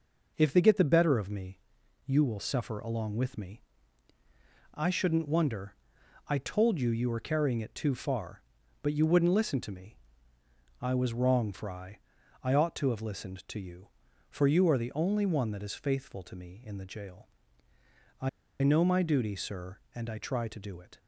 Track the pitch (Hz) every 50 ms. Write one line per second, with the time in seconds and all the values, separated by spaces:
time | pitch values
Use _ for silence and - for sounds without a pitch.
0 | _ _ _ _ _ _ _ - 156 147 - 180 170 214 208 - 170 139 156 165
1 | 170 170 139 113 95 98 104 98 92 92 98 _ _ _ _ _ _ _ _ _
2 | _ - 131 143 151 127 110 101 - - - 127 - - 110 104 - 113 113 113
3 | 110 107 104 113 131 123 - - 98 90 104 - _ _ _ _ _ _ _ _
4 | _ _ _ _ _ _ _ _ _ _ _ _ _ - - 151 151 180 180 -
5 | - 175 160 165 160 147 147 170 160 139 113 98 98 101 _ _ _ _ _ _
6 | - _ _ - _ - 143 139 - - - 208 226 240 202 151 123 120 117 113
7 | 123 123 117 113 - - 156 156 151 139 120 113 110 - _ - - 147 131 -
8 | - 143 135 110 90 87 90 - _ _ _ _ _ _ _ _ - 151 151 147
9 | 156 156 170 180 165 175 180 214 220 - - 127 - - 98 90 92 107 - -
10 | - - _ _ _ _ _ _ _ _ _ _ _ _ _ _ 127 127 131 127
11 | 127 120 113 120 127 127 127 123 117 104 98 - - 98 92 90 90 95 104 -
12 | _ _ _ _ _ _ _ _ - 131 131 143 160 170 _ - 143 131 117 101
13 | 110 110 98 - - 95 95 90 - - - 110 95 90 87 90 98 _ _ _
14 | _ _ _ _ _ _ - - 147 139 147 175 185 170 143 120 117 123 - 156
15 | 165 190 208 208 208 196 170 143 120 107 104 98 104 104 - - - 143 135 135
16 | - - - 101 90 - 92 90 90 87 90 110 123 110 101 98 95 92 - 107
17 | 101 95 90 95 107 _ _ _ _ _ _ _ _ _ _ _ _ _ _ _
18 | _ _ _ _ 131 135 _ _ _ _ _ - 135 139 147 160 175 180 180 185
19 | 185 151 156 135 117 107 101 95 - - 104 92 90 90 95 - _ _ _ 120
20 | 120 113 110 110 - - 139 120 117 110 - 107 98 104 92 87 90 - - _
21 | _